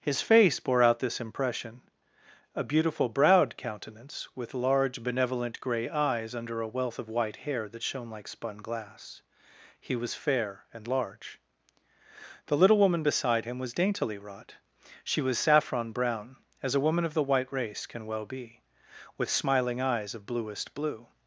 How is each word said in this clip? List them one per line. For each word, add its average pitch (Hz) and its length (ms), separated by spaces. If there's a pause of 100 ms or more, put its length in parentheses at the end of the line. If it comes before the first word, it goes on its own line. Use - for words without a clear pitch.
His 139 220
face 220 360
bore 123 220
out 120 180
this 127 220
impression 123 600 (720)
a 151 120
beautiful 151 420
browed 143 480
countenance, 110 800
with 123 180
large, 135 480
benevolent 123 600
gray 120 260
eyes 123 480
under 117 240
a 113 80
wealth 123 320
of 117 80
white 113 300
hair 120 320
that 113 140
shone 120 260
like 107 180
spun 107 300
glass. 110 640 (580)
He - 160
was 117 200
fair 110 580
and 110 140
large; 117 540 (1040)
the - 100
little 196 220
woman 180 240
beside 120 440
him 123 120
was 127 160
daintily 151 460
wrought. 101 380 (460)
She - 160
was 131 200
saffron 127 540
brown, 120 420 (260)
as 131 140
a 139 100
woman 165 200
of 156 100
the 147 100
white 131 260
race 120 360
can 113 180
well 110 200
be, 120 360 (560)
with 123 140
smiling 127 500
eyes 113 320
of 104 140
bluest 113 480
blue. 135 320 (180)